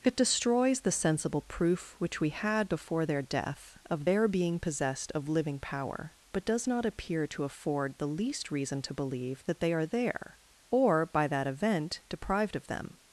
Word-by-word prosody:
It 255 -1 +4
destroys 255 +1 +5
the 190 - +2
sensible 155 -3 +2
proof 175 +3 0
which 170 -1 -2
we 155 - +2
had 215 +6 +1
before 165 -1 -1
their 150 -3 0
death 140 +2 -4
of 160 -2 -3
their 205 +6 +5
being 175 -4 +1
possessed 140 -5 -2
of 155 -2 -4
living 155 -3 0
power, 140 +4 -6 0.2
but 195 -2 -2
does 230 +3 +1
not 240 -2 +1
appear 170 -7 -2
to 150 - -5
afford 140 -1 -3
the 150 - -2
least 210 - -3
reason 140 -1 -2
to 135 - -6
believe 130 -1 -4
that 170 -3 -1
they 170 -1 +2
are 160 -1 +1
there, 235 +9 -2 0.3
or 240 -10 +6
by 155 -2 +2
that 140 -1 0
event 160 +3 0
deprived 195 +3 -1
of - - -6
them. - - -7
165 Hz, 185 wpm, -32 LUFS, 145-205 Hz, 0.3 s, or